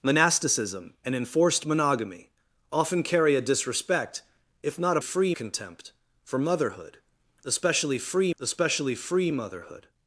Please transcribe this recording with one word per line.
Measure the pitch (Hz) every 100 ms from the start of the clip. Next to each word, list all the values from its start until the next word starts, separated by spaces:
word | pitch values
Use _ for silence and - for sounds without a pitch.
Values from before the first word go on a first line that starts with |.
Monasticism | 135 151 165 - 151 - 104 95 87 _
and | 127
enforced | 127 123 160 170 - 156
monogamy | 156 147 131 101 85 - _ _ _ _
often | 151 160 180
carry | 156 170 156 139
a |
disrespect, | 123 131 - 113 - 175 117 - _ _ _ _
if | 147 156
not | 175 160
a |
free | - 180 190
contempt, | 165 113 - 98 87 - _ _ _
for | - 131
motherhood, | 151 175 123 92 82 - _ _ _ _
especially | 127 - 175 160 151 127
free | - 185 190 -
especially | 127 - 160 - 139
free | 117 - 185 180
motherhood. | 139 104 90 - - _ _